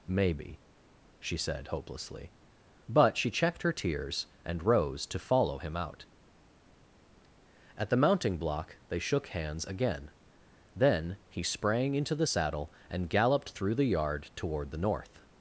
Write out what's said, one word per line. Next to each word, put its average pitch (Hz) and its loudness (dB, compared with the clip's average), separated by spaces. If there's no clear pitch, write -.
"Maybe," 92 0
she - -4
said 76 -4
hopelessly. - -8
But 117 6
she 120 0
checked - 0
her 170 2
tears 71 -4
and 85 -4
rose 82 4
to 92 -6
follow 95 2
him 78 -6
out. 82 -6
At 104 -4
the 123 4
mounting 135 4
block 78 -4
they 85 -2
shook - 0
hands 80 -4
again. 92 -4
Then 92 2
he 87 -6
sprang 123 0
into 147 0
the 156 0
saddle 76 -2
and 90 -2
galloped 123 2
through 101 -2
the 139 2
yard 76 0
toward 73 -4
the 76 -8
north. 90 -2